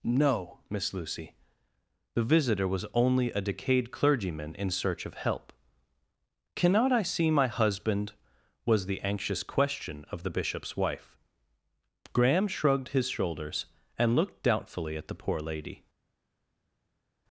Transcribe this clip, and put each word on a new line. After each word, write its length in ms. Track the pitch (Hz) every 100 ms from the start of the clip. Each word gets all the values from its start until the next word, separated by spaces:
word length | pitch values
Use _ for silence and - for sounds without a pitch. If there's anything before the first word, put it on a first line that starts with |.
'No, 580 | 113 123 147 110 87 - _
Miss 280 | 104 -
Lucy. 400 | 95 80 - 80 _ _ _ _ _ _ _ _
The 80 | -
visitor 440 | 113 160 131 98 95
was 200 | 92 104
only 380 | 120 127 127 123
a 100 | 104
decayed 500 | 101 95 - 131 117
clergyman 640 | - 147 135 95 78 76
in 160 | - 98
search 340 | 87 95 85
of 80 | 85
help.' 400 | - 120 80 - _ _ _ _ _ _ _ _ _ _
'Cannot 360 | - 175 202 262
I 120 | 247
see 260 | 180 - 160
my 180 | 151 127
husband?' 680 | - 107 98 113 101 104 - _ _ _ _
was 220 | - 110 95
the 140 | 95
anxious 420 | 98 101 - 92
question 640 | - - 139 - - 73 -
of 120 | 87
the 80 | 90
bishop's 480 | 90 85 85 - -
wife. 400 | 92 71 - _ _ _ _ _ _ _ _ _ -
Graham 340 | - 123 165 202
shrugged 420 | - 143 135 127
his 200 | 139 123
shoulders, 560 | - 90 80 78 - - _ _ -
and 180 | 117 127
looked 260 | 196 _
doubtfully 540 | 127 107 76 - 80 78
at 140 | -
the 40 |
poor 260 | 87 - 82
lady. 440 | 78 80 76 - _ _ _ _ _ _ _ _ _ _ _ _ _ _ _